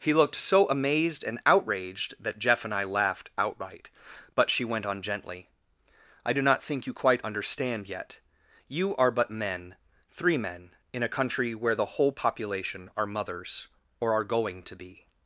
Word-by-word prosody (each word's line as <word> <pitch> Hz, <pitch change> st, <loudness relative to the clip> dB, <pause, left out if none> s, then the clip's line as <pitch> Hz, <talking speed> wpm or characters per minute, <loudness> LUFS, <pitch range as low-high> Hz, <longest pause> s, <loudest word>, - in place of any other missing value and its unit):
He 155 Hz, -1 st, +3 dB
looked 155 Hz, -2 st, +5 dB
so 195 Hz, +1 st, +5 dB
amazed 145 Hz, +4 st, +1 dB
and 115 Hz, +2 st, -5 dB
outraged 95 Hz, -, +3 dB
that -, -, -5 dB
Jeff 120 Hz, 0 st, +4 dB
and 110 Hz, -, -4 dB
I 100 Hz, -1 st, 0 dB
laughed 100 Hz, +2 st, 0 dB
outright, -, -, -4 dB, 0.4 s
but -, -, +4 dB
she 125 Hz, -, +3 dB
went 115 Hz, -2 st, -3 dB
on 100 Hz, -1 st, -4 dB
gently. 90 Hz, -3 st, -6 dB, 0.7 s
"I -, -, +2 dB
do 140 Hz, -, +1 dB
not 135 Hz, -1 st, +4 dB
think 140 Hz, -5 st, -5 dB
you -, -, -4 dB
quite 130 Hz, -2 st, +3 dB
understand 110 Hz, +1 st, -3 dB
yet. -, -, -10 dB, 0.5 s
You 185 Hz, +8 st, -1 dB
are 130 Hz, -1 st, +5 dB
but 120 Hz, -2 st, +1 dB
men, 95 Hz, -4 st, -5 dB, 0.3 s
three -, -, +2 dB
men, 90 Hz, 0 st, -8 dB, 0.2 s
in 125 Hz, -1 st, -3 dB
a 115 Hz, -, -2 dB
country 125 Hz, -3 st, 0 dB
where 115 Hz, 0 st, +1 dB
the -, -, -1 dB
whole 140 Hz, -, +5 dB
population 95 Hz, -8 st, -3 dB
are 110 Hz, -, +1 dB
mothers 100 Hz, -4 st, -6 dB, 0.3 s
or 115 Hz, -1 st, +1 dB
are 110 Hz, 0 st, +2 dB
going 105 Hz, -4 st, -2 dB
to -, -, -12 dB
be. 90 Hz, +1 st, -18 dB
110 Hz, 175 wpm, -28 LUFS, 100-130 Hz, 0.7 s, looked